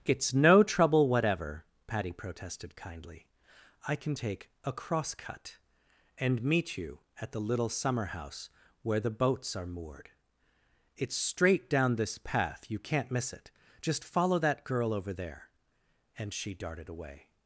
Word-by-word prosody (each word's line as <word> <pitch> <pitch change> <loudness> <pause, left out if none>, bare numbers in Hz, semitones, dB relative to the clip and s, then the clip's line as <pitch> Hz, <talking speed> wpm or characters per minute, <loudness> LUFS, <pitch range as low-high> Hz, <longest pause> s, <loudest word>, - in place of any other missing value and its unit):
"It's 135 -1 +1
no 170 +9 +10
trouble 160 -7 +5
whatever," 95 - 0 0.2
Patty 105 -5 -4
protested 85 - -11
kindly. 85 -1 -15 0.6
"I 150 - +1
can 150 0 -4
take 110 -7 -6
a - - -3
cross - - -3
cut, - - -13 0.6
and 130 -3 0
meet 165 - +1
you 85 - -9 0.2
at - - -10
the 110 - -4
little 120 +2 0
summer 115 -1 -1
house - - -10 0.3
where 110 -1 0
the 120 - -1
boats 130 0 -1
are 90 - -7
moored. 85 -5 -12 0.9
It's - - -4
straight 180 -1 +3
down 130 -4 +3
this 110 -3 -2
path; - - -3
you 105 -2 -5
can't 145 -4 -2
miss 125 0 -2
it. - - -19 0.3
Just 155 -2 -2
follow 180 +1 +2
that 155 -4 +1
girl 120 -3 -1
over 100 -2 -5
there"; 85 -7 -11 0.7
and 105 -2 -8
she 100 +1 -5
darted 85 -3 -11
away. 80 -4 -14
120 Hz, 155 wpm, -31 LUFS, 95-145 Hz, 0.9 s, no